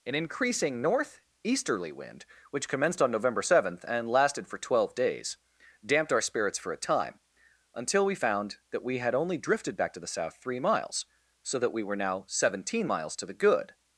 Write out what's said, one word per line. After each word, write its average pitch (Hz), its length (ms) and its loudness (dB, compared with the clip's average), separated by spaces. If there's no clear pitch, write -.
An 127 120 -6
increasing 160 640 -2
north 226 400 0
easterly 117 480 0
wind, 67 340 -14
which - 200 -4
commenced 156 320 2
on 127 100 6
November 113 320 2
seventh 95 440 4
and 117 220 -2
lasted 127 380 2
for 101 100 -10
twelve - 380 2
days, 87 420 -2
damped 147 260 2
our 117 100 4
spirits 104 360 0
for 87 160 -4
a 78 40 -6
time, 113 420 -2
until 196 280 2
we 196 120 2
found 104 460 0
that - 120 -4
we 123 160 -2
had 120 140 2
only 165 240 0
drifted 147 380 -2
back 87 180 -2
to - 60 -12
the 82 80 -12
south 80 340 -6
three 127 180 -4
miles, 170 460 -2
so - 160 -2
that 117 140 0
we 113 100 -2
were 101 140 -4
now 98 300 -2
seventeen 131 600 -2
miles 82 300 -2
to - 120 -8
the 95 80 -12
good. - 420 2